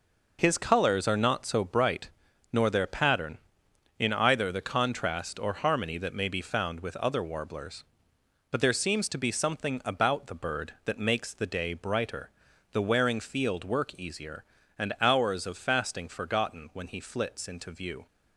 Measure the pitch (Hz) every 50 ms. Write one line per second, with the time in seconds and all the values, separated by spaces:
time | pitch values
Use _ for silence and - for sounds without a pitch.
0 | _ _ _ _ _ _ _ - - 170 170 - - - 226 240 180 117 98 95
1 | - 113 107 104 110 123 - - - - - 113 98 95 - 117 127 117 85 -
2 | - - _ _ _ _ _ _ _ _ - 117 113 110 101 101 92 - - -
3 | 151 143 131 92 80 76 80 - _ _ _ _ _ _ _ _ _ _ _ _
4 | 113 107 107 104 110 123 131 117 104 92 90 95 - - - 127 123 123 120 -
5 | - 90 82 85 85 - - - 104 104 98 - - 156 160 131 95 80 80 87
6 | 95 90 - 98 98 98 98 92 87 - - 113 98 85 82 85 92 87 - -
7 | - 127 139 127 90 80 80 78 78 - 85 76 71 82 - - - _ _ _
8 | _ _ _ _ _ _ _ _ _ _ - 123 139 131 117 - - 190 208 220
9 | 208 - - 139 127 120 - - - 156 160 - - 147 131 123 - 110 98 -
10 | 110 120 143 - - - 92 82 - 85 76 76 82 - - _ _ - 107 -
11 | 107 110 117 117 - - - - 113 92 - 90 85 85 85 82 - 98 101 113
12 | 117 - - 69 71 - _ _ _ _ _ _ _ _ - 110 101 98 117 123
13 | 127 123 117 110 - - - 135 131 117 95 87 87 90 110 143 143 - - -
14 | 92 85 78 - 76 78 76 - - _ _ _ _ _ _ - 104 101 98 -
15 | 113 120 135 135 120 104 95 90 85 95 87 - - - 131 127 110 - - 95
16 | 85 82 - - 92 82 113 107 110 - - 85 76 78 _ 92 90 85 - 92
17 | - - - 123 107 - - - - - 90 87 - 95 82 - 92 87 82 -
18 | - _ _ _ _ _ _